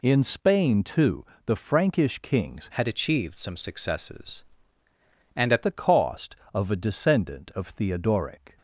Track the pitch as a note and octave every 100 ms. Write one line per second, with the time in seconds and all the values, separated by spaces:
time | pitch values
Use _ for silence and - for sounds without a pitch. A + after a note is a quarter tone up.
0 | B2 C#3 C3 - F#3+ G3 D#3+ G#2 - -
1 | C#3 C#2+ - _ - A2 - D3 F#3+ -
2 | C#3 - - C3+ D2+ B1 - - A#2 -
3 | - D#3 E2 - - F2 - - - D#2
4 | - - - - - _ _ _ _ _
5 | _ _ _ - A#2+ A#2 D3 - - E3
6 | C#2 A#1 - - - G2+ G2 G2 G#2 -
7 | - C#3 E2 C2+ D#2 - F2+ - G2+ F2+
8 | G2+ G#2 C#2+ - - _